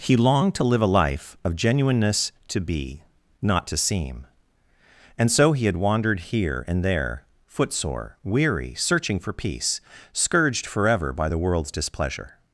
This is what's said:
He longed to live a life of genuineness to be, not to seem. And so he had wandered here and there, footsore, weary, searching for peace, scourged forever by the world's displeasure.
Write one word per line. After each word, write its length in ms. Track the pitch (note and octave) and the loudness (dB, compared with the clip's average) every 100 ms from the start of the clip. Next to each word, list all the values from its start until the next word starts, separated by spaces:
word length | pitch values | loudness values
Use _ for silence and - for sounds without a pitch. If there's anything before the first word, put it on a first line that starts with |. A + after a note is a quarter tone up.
He 140 | - B2+ | 4 4
longed 380 | B2 C#3+ G3 | 6 4 2
to 80 | - | 0
live 180 | B2+ A#2+ | 0 4
a 60 | G#2+ | 4
life 500 | F#2+ D2 C#2 - - | 4 2 -2 -10 -6
of 120 | F2 | -6
genuineness 760 | E2+ A2+ C3+ C3+ B2 G#2 G#2 - _ - | 0 2 2 2 2 2 0 -4 _ -6
to 120 | G#2+ | -6
be, 440 | F2 D#2+ C2+ C#2+ _ _ _ _ | -2 -4 -6 -12 _ _ _ _
not 280 | G2+ F2+ - | 0 0 0
to 100 | D2+ | -4
seem. 480 | - G2+ C#2+ A#1+ B1+ _ _ _ _ _ _ - - | -2 -2 -4 -8 -16 _ _ _ _ _ _ -20 -20
And 160 | - A#2 | 0 2
so 200 | - D3 | 6 4
he 160 | C#3+ G#2+ | 4 0
had 100 | F2 | 2
wandered 440 | G2+ A2 A2 G2 | 0 0 0 -2
here 440 | - A2+ E2+ B1+ B1+ | -2 -2 -2 -4 -2
and 160 | F2+ | 0
there, 400 | F#2 E2+ B1+ A#1 _ _ | 0 0 -2 -6 _ _
footsore, 720 | _ - C3+ - D#2+ A#1+ A1 - | _ -2 -2 -2 -4 -6 -10 -12
weary, 500 | G2 A#2 D#3 F2 B1 | -2 0 0 -2 -6
searching 460 | - - F3 - F#2+ | -6 0 0 0 -4
for 120 | - | -4
peace, 480 | - G#2+ B1+ - - _ - - | -6 -6 -4 -6 -6 _ -20 -12
scourged 540 | - - F3 D#3 A#2 | -4 2 2 2 -2
forever 480 | - A2 G#2 A2+ D2 | -4 0 2 2 0
by 160 | C2 D#2 | -2 -2
the 100 | E2 | 0
world's 320 | F2+ E2+ D2+ | 0 0 -2
displeasure. 720 | - - - C#2 - G1+ - _ | -6 -6 -4 -6 -6 -14 -20 _